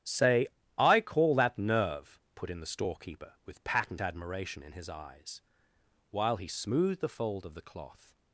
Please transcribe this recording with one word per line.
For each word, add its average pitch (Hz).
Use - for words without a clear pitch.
"Say, 127
I 180
call 156
that 123
nerve," 101
put -
in 87
the 80
storekeeper, 87
with -
patent -
admiration 87
in 76
his 87
eyes, 73
while 107
he 95
smoothed 175
the -
fold 101
of 80
the 80
cloth. -